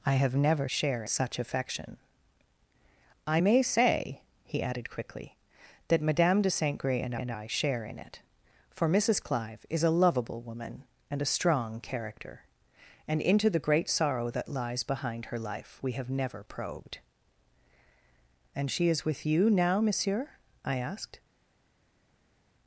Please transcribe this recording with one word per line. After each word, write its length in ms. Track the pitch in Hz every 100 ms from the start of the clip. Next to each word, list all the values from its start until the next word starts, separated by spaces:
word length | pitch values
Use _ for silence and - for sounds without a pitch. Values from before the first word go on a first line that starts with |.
I 100 | -
have 200 | 135 135
never 340 | 131 147 156 135
share 380 | - 147 123 107
such 320 | - 123 -
affection. 600 | 120 131 - - - - _ _ _ _ _ _ _ _ _ _ _ _ -
I 140 | 160
may 240 | 185 247
say," 580 | 247 - 240 - - 139 _ _
he 160 | _ -
added 300 | 127 123 113
quickly, 460 | - - - - _ _ _ - - _
"that 160 | 165
Madame 380 | 151 147 170 196
de 100 | 196
Saint 280 | - 151 143
Gré 240 | 139 127
and 120 | 123 117
and 120 | 123
I 160 | 110 110
share 380 | - 147 123
in 120 | 107 -
it, 240 | - - _ _ _ _ _
for 120 | - 160
Missus 320 | 190 208 202
Clive 460 | - 123 110 107 -
is 140 | 156
a 80 | 165
lovable 520 | 165 180 127 113 117
woman 420 | 120 117 117 120 - _ _
and 120 | 139
a 100 | 139
strong 480 | - 175 143 113 113
character. 640 | - 123 107 - - - _ _ _ _ - - -
And 140 | 156
into 280 | - 208 214
the 100 | 170
great 300 | - 151 -
sorrow 420 | - 151 127 120
that 220 | 120 -
lies 300 | 139 120 123
behind 440 | - 135 127 117 -
her 120 | 117
life, 400 | 110 104 - -
we 120 | 131
have 180 | 120 123
never 320 | 135 131 101
probed." 560 | - - 98 73 - - _ _ _ _ _ _ _ _ _ _ _ _ _ _ _
"And 160 | - 139
she 180 | - 170
is 160 | 160
with 200 | 156 151
you 240 | 151 156 220
now, 320 | 196 175 196
Monsieur?" 480 | 220 196 196 202 285 - _ _
I 140 | - 131
asked. 420 | 123 190 - - _ _ _ _ _ _ _ _ _ _ _ _ _ _